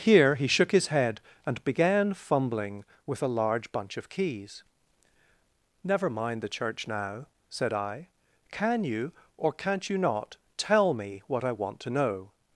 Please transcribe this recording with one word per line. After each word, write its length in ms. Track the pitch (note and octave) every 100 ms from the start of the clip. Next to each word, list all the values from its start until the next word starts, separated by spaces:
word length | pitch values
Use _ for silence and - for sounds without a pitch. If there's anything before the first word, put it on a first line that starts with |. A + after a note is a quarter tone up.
Here 300 | - G#3 C#3
he 140 | C#3 C#3
shook 240 | - F3+
his 160 | G3 -
head 340 | D3+ A#2+ G#2+ - -
and 180 | - A#2+
began 520 | - C3+ E3+ G3+ G3+
fumbling 720 | F#3+ - C#3+ C3 A2+ G2+ G2+ - _
with 160 | - C3
a 60 | C3+
large 440 | A#2 A2 A#2 -
bunch 260 | A#2+ G2 -
of 120 | -
keys. 540 | - F#3 A2 G2+ - _ _ _ _ _ _ _ _ _ _ _ _
"Never 260 | F3+ G3 F3+
mind 320 | A2 A#2 A2+
the 80 | G#2
church 380 | - A#2 G#2+ -
now," 400 | G#2+ G2+ G#2 C3+ _ _
said 200 | - B2
I. 360 | G#2 G2+ A#2 F3 _ _ _ _
"Can 340 | - G#3+ A#3+
you, 280 | E3 A2 C3+ - _ -
or 160 | D#3
can't 340 | - F#3+ G3 -
you 80 | G3
not, 380 | F3 G#2+ - - _ -
tell 380 | - G#3+ F#3+
me 260 | B2 G2+ G2 -
what 160 | B2+
I 80 | B2+
want 280 | G#2+ G2+ -
to 100 | C3
know?" 400 | C3 C3 F#2+ F#2+ _ _